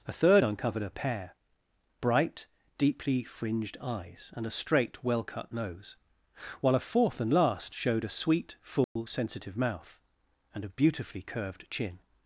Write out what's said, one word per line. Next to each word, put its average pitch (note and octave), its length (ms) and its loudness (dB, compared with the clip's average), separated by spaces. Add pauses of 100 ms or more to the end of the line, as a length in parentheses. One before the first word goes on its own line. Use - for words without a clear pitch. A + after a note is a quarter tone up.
A - 40 -6
third F#3+ 320 6
uncovered G#2+ 420 0
a F#2+ 80 -6
pair G#2+ 440 -6 (640)
bright, B2+ 480 2 (300)
deeply C#3 480 2
fringed A2 560 -4
eyes, F2+ 540 -8
and A2+ 120 -6
a A2 40 -4
straight, - 520 0
well A#2 220 0
cut - 260 -10
nose, G2 460 -8 (640)
while C3 160 4
a - 20 2
fourth - 400 2
and A#2 140 2
last C#3+ 400 2
showed A2+ 320 0
a G#2 40 -6
sweet, - 520 0
full, A#2 440 -2
sensitive A2 540 -6
mouth, A#2 420 -4 (560)
and G2+ 80 -6
a G2+ 60 -8
beautifully B2+ 540 0
curved G2 480 -8
chin. F#2 280 -6 (280)